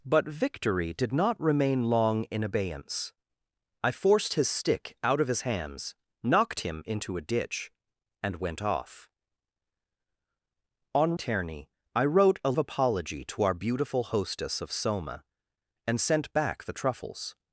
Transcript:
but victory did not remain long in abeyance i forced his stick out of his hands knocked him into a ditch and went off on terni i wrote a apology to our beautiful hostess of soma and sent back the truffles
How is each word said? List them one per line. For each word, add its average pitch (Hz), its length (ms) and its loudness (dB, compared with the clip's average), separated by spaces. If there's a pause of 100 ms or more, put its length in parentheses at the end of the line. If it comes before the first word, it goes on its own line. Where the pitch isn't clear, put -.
but 151 240 4
victory 107 640 0
did 120 200 -2
not 202 260 2
remain 139 440 2
long 113 420 4
in 107 180 -4
abeyance 95 680 -4 (720)
i 123 80 2
forced 202 420 2
his 151 160 2
stick - 540 0
out 135 180 2
of 139 60 2
his 123 140 0
hands 78 540 -4 (280)
knocked 180 380 2
him 78 240 -4
into 104 320 -4
a 85 40 -4
ditch - 500 -4 (520)
and 95 140 -2
went 82 240 -4
off 98 480 -4 (1800)
on 165 220 4
terni 87 540 -4 (260)
i 123 120 2
wrote 190 380 6
a 135 140 2
apology 104 680 0
to - 180 -2
our 95 120 4
beautiful 120 500 -2
hostess - 560 -2
of 82 100 -8
soma 90 520 -4 (640)
and 117 120 0
sent 156 340 0
back - 300 -2
the - 100 -8
truffles - 600 -4 (180)